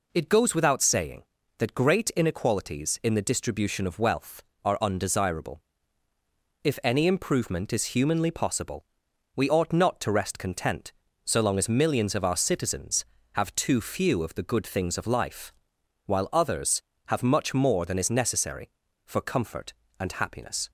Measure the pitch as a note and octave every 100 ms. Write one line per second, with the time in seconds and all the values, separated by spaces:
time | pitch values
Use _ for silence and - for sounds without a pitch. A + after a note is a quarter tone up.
0 | _ F3 D#3 G#3+ A#3+ D#3+ D3+ C3 - G#2+
1 | D2+ B1 _ _ _ _ A2+ - B2+ F#3+
2 | - - E3 - B2+ G2+ - D2+ D2+ -
3 | A#2 A2 F#2+ B2 - G#2+ G2+ - F#2+ F2
4 | A2+ D#2 - - _ _ G2+ G2+ G#2 F#2
5 | F#2+ G#2+ G2 D#2+ C2+ - _ _ _ _
6 | _ _ _ _ _ _ D3+ - B2 B2+
7 | E3+ F#3+ - C3+ A2+ F2 G2+ A2+ - A#2+
8 | C#3 E3 E3 D#3+ G2 - F#2 D2 _ _
9 | _ _ _ - C3+ D#3 D#3+ E3 F3+ -
10 | - G#2 F#2+ - F#2+ F2+ C3+ E2 - _
11 | _ _ - A#2 G#2+ G2 F#2+ A#2 D#3+ C3+
12 | G#2 G2+ F#2 F2+ - F3+ A2+ F#2 - -
13 | - _ _ - G2+ - - B2+ - -
14 | F#3 G2+ D#2+ - F2+ A2+ - G#2 F2+ F2+
15 | G#2+ A#2+ E2 - - _ _ _ _ _
16 | - F#2+ G2 E3 E3 D#2+ C2+ - _ _
17 | - A2 B2 D3 - C3 C3+ F#2+ E2+ F#2
18 | F2+ A#2+ A#2 - - C2 - _ _ _
19 | _ - - C3+ G#2+ - - - _ _
20 | F#2+ - F#2+ - A#1 - -